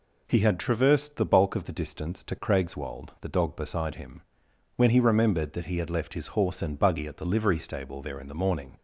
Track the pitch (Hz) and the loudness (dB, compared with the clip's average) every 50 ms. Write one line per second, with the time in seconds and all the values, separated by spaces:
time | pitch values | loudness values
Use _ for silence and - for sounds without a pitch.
0 | _ _ _ _ _ - - 107 101 110 95 85 - - 117 107 131 139 147 139 | _ _ _ _ _ 0 2 4 4 4 2 2 0 -2 2 4 6 4 4 4
1 | - - _ - 107 82 - 95 98 95 - 104 85 - 80 - 82 - - - | 2 -4 _ -2 2 4 6 6 6 4 0 -6 -6 -4 -4 -4 -4 -4 -4 -6
2 | 78 80 87 - - - - - - - 104 95 92 82 - 80 69 64 60 64 | -4 -4 -4 -6 -6 -8 -8 -6 0 2 2 2 2 0 -6 -8 -8 -8 -8 -10
3 | 71 73 - _ - 76 - 90 85 78 - - 76 - - 85 80 80 - - | -12 -14 -16 _ -12 -2 0 0 0 0 -2 -6 -8 -4 -2 -2 -2 -2 -6 -8
4 | 73 64 - - _ _ _ _ _ _ _ _ _ _ _ - 123 117 117 127 | -12 -14 -14 -18 _ _ _ _ _ _ _ _ _ _ _ 2 4 4 6 6
5 | 120 117 107 110 113 110 90 85 78 73 - 87 80 80 90 85 82 80 85 85 | 4 4 4 4 4 4 2 0 -2 -2 -4 -8 -4 -2 -2 -2 -2 -2 -2 -4
6 | 76 - - 82 76 - - 107 98 90 - - 85 78 73 73 104 95 85 78 | -4 -4 -6 -8 -8 -4 0 0 0 0 0 -4 -4 -4 0 2 2 2 2 0
7 | 73 76 71 - - 87 95 110 110 107 87 80 - - 76 69 69 65 69 69 | -6 -6 -8 -6 -2 0 0 2 2 2 0 0 -2 -6 -6 -8 -8 -8 -10 -10
8 | 71 73 69 67 67 67 71 78 92 98 90 78 67 65 - _ | -8 -8 -8 -8 -10 -10 -4 -2 0 0 0 0 -4 -10 -16 _